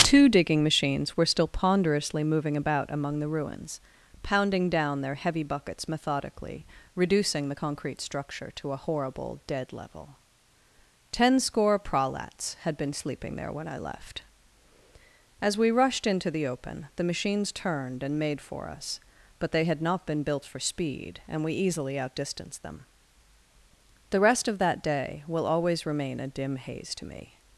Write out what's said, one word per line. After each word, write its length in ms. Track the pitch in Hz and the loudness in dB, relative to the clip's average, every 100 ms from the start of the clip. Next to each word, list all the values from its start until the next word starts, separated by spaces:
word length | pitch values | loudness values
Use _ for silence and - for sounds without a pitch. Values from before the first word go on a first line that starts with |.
Two 260 | - 277 285 | 10 10 10
digging 340 | 202 170 156 | 8 6 4
machines 540 | 151 - 139 139 147 | 4 4 2 0 -2
were 120 | - 165 | 2 2
still 200 | - 160 | 4 0
ponderously 720 | - 185 196 165 147 - 156 | 2 4 4 4 2 0 -2
moving 360 | 151 156 147 147 | 2 2 0 -2
about 340 | 143 147 - | 0 0 -2
among 280 | 147 143 147 | -4 -2 -2
the 100 | 151 | -2
ruins, 500 | 156 143 - 156 - - - _ - | -4 -4 -8 -12 -14 -16 -20 _ -14
pounding 460 | - 202 202 190 180 | 0 2 4 2 2
down 300 | 165 147 143 | 2 2 0
their 160 | 135 | -4
heavy 280 | 143 175 165 | -2 -2 -2
buckets 440 | 143 143 - - - | -4 -6 -6 -10 -6
methodically, 800 | 156 - 143 139 - - - - - - | -6 -2 -4 -4 -12 -12 -12 -16 -20 -12
reducing 520 | - 180 196 202 151 143 | -2 2 4 2 -2 -4
the 80 | |
concrete 480 | 143 151 147 147 - | -4 -4 -4 -6 -8
structure 500 | - 143 139 - - | -6 -6 -8 -12 -12
to 160 | - 135 | -10 -8
a 60 | 135 | -6
horrible 640 | - 156 135 135 123 127 | -4 -2 -4 -6 -10 -10
dead 260 | - 139 127 | -6 -6 -6
level. 460 | 120 - 78 143 135 _ _ _ _ _ _ _ _ _ | -12 -14 -16 -18 -20 _ _ _ _ _ _ _ _ _
Ten 280 | - 240 262 | 4 6 6
score 380 | - - 208 202 | 4 2 4 4
prolats 800 | - 143 135 135 - - - - | 2 0 0 -2 -10 -10 -10 -4
had 140 | 170 | -6
been 180 | 147 143 | -2 -4
sleeping 420 | 143 147 - - | -4 -6 -6 -6
there 160 | 131 120 | -6 -6
when 160 | 147 160 | -8 -8
I 100 | 139 | -8
left. 460 | 73 - - - - _ _ _ _ - - - - _ _ _ | -8 -10 -12 -16 -18 _ _ _ _ -20 -20 -20 -20 _ _ _
As 160 | 208 202 | 0 4
we 100 | 226 | 4
rushed 380 | 233 262 - 220 | 6 4 2 0
into 240 | 185 175 | 0 0
the 160 | 156 139 | -2 -4
open, 400 | 127 - - 143 | -6 -10 -12 -10
the 80 | - | -4
machines 480 | 175 170 208 208 202 | -2 0 -2 0 -2
turned 520 | - 196 151 131 127 | -4 -4 -2 -4 -6
and 140 | 139 151 | -4 -2
made 240 | 151 147 | -2 -4
for 260 | - - - | -8 -10 -10
us; 320 | - - - - - - _ | -10 -10 -10 -12 -20 -20 _
but 120 | 165 | -2
they 140 | 165 | 2
had 160 | 165 151 | 2 0
not 260 | 160 185 - | 0 0 -2
been 160 | 151 | -2
built 220 | 143 143 | 0 -2
for 140 | - - | -4 -6
speed, 640 | - - 165 127 - 175 - | -6 -2 -4 -4 -10 -14 -8
and 160 | 160 | -4
we 100 | 156 | -2
easily 460 | 151 190 165 135 139 | 0 0 0 -4 -4
outdistanced 640 | 131 - 139 - - - | -4 -4 -6 -8 -12 -14
them. 220 | 76 76 - _ _ _ _ _ _ _ _ _ _ _ _ | -14 -14 -18 _ _ _ _ _ _ _ _ _ _ _ _
The 100 | 196 | 4
rest 280 | 208 247 - | 6 4 0
of 100 | 196 | 2
that 260 | 180 - | 0 2
day 400 | 156 143 127 151 147 | -2 -2 -4 -8 -6
will 200 | 165 117 | -2 0
always 400 | 165 175 165 160 | 2 2 0 -2
remain 340 | 147 135 123 | -2 -4 -6
a 80 | 135 | -8
dim 300 | 135 135 135 | -6 -4 -6
haze 360 | 127 - - - | -8 -12 -10 -12
to 100 | - | -12
me. 320 | - - _ _ | -14 -18 _ _